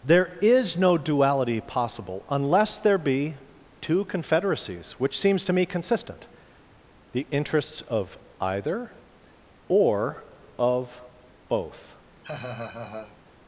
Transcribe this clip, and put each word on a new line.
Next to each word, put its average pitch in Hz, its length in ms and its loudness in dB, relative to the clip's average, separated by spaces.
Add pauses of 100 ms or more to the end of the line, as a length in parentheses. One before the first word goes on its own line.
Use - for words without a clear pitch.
There 175 380 4
is 226 360 4
no 180 200 4
duality 139 640 2
possible 101 680 -6
(unless 147 500 2
there 202 180 4
be 147 380 -2 (460)
two 190 240 0
confederacies) 160 880 -2
which - 260 -2
seems 196 260 2
to 180 100 0
me 180 120 2
consistent - 640 -4 (840)
the 135 200 -4
interests 147 500 -2
of 104 360 -4 (240)
either 101 520 -4 (760)
or 143 580 2 (320)
of 123 460 -2 (460)
both. 92 500 -4 (1500)